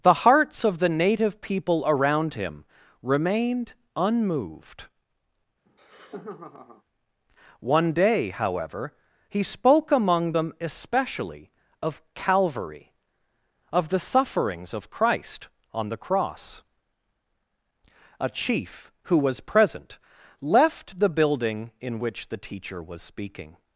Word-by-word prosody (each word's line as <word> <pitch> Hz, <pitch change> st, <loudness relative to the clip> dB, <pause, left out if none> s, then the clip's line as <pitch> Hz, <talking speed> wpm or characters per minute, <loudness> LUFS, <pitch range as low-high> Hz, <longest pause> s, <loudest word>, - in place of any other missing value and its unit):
The 180 Hz, -2 st, +7 dB
hearts 275 Hz, +2 st, +6 dB
of 195 Hz, -7 st, +1 dB
the 180 Hz, 0 st, +3 dB
native 205 Hz, +5 st, +1 dB
people 185 Hz, -4 st, -1 dB
around 150 Hz, +1 st, +2 dB
him 85 Hz, -, -8 dB, 0.4 s
remained 215 Hz, -, 0 dB, 0.2 s
unmoved. 175 Hz, -, -2 dB, 2.8 s
One 160 Hz, +6 st, +3 dB
day, 195 Hz, +8 st, +3 dB
however, -, -, -5 dB, 0.4 s
he 205 Hz, -1 st, -1 dB
spoke 290 Hz, +10 st, +4 dB
among 175 Hz, -, +3 dB
them 160 Hz, -1 st, -1 dB
especially 165 Hz, -, -4 dB, 0.3 s
of 160 Hz, -1 st, -4 dB
Calvary, 180 Hz, -, -1 dB, 0.8 s
of 175 Hz, -2 st, +1 dB
the 185 Hz, -, +1 dB
sufferings 135 Hz, -, 0 dB
of -, -, -8 dB
Christ -, -, -1 dB, 0.2 s
on 110 Hz, -2 st, -5 dB
the 115 Hz, -, -7 dB
Cross. 195 Hz, +1 st, -3 dB, 1.6 s
A -, -, -2 dB
Chief -, -, -4 dB
who 170 Hz, -3 st, +3 dB
was 135 Hz, -3 st, 0 dB
present 215 Hz, -2 st, +2 dB, 0.4 s
left 230 Hz, -, +3 dB
the 205 Hz, -1 st, +4 dB
building 120 Hz, -9 st, 0 dB
in 120 Hz, -3 st, -6 dB
which 120 Hz, 0 st, -6 dB
the 115 Hz, -, -7 dB
teacher 95 Hz, -3 st, -11 dB
was 85 Hz, +1 st, -13 dB
speaking. 95 Hz, -6 st, -12 dB
165 Hz, 105 wpm, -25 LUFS, -, 2.8 s, The